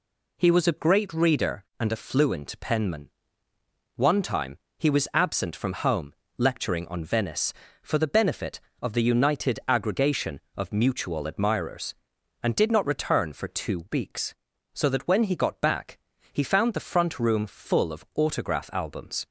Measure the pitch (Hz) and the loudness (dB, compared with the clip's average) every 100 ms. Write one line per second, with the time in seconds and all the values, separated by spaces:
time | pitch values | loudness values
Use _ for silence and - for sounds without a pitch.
0 | _ _ _ _ 175 175 170 - 160 202 | _ _ _ _ 4 6 2 2 2 2
1 | 208 160 170 147 87 65 _ _ 113 110 | 2 0 2 4 0 -4 _ _ -4 -2
2 | - 131 147 85 71 - - 113 104 78 | -2 2 2 0 -6 -12 -2 0 0 -4
3 | 71 _ _ _ _ _ _ _ _ - | -12 _ _ _ _ _ _ _ _ 0
4 | 135 202 185 87 67 71 _ _ 156 143 | 2 2 0 -4 -4 -10 _ _ 2 2
5 | - 156 175 - 87 - 101 92 139 104 | 2 0 0 -2 -6 -4 -6 -2 0 0
6 | 71 _ _ - 123 - - 87 87 87 | -4 _ _ -2 -2 0 -4 -2 -2 -6
7 | 80 113 95 76 - - - _ - 151 | -2 0 0 -4 -6 -8 -20 _ -4 -2
8 | 151 220 202 117 78 - _ _ 123 117 | 2 2 2 -2 -8 -8 _ _ -2 2
9 | 117 117 143 147 135 107 - 123 107 95 | 4 4 2 0 -2 -2 0 0 0 0
10 | 143 139 - 69 _ - 95 104 123 127 | 0 0 -6 -8 _ -8 -2 2 2 0
11 | - 80 76 78 104 107 78 50 - - | -4 -4 -4 -2 0 0 -4 -8 -14 -14
12 | _ _ _ _ 117 117 214 220 143 143 | _ _ _ _ -2 2 2 2 0 -4
13 | - 147 82 71 95 - - 90 87 147 | 0 0 0 -6 -8 -6 -2 -4 -2 -4
14 | 104 - - - _ _ _ - 147 131 | -4 -8 -10 -12 _ _ _ -2 0 0
15 | - 202 208 180 110 - 151 85 - - | 2 2 2 0 -2 0 -2 -2 -8 -20
16 | _ _ _ - 139 190 233 - - 180 | _ _ _ -4 2 2 2 -2 -2 0
17 | 170 - 117 107 107 - - 165 87 78 | 0 0 2 2 -2 -8 0 2 2 -4
18 | - - 156 139 - 76 - 95 80 73 | -6 0 0 0 -2 -4 -2 -6 -6 -8
19 | - - - | -10 -10 -8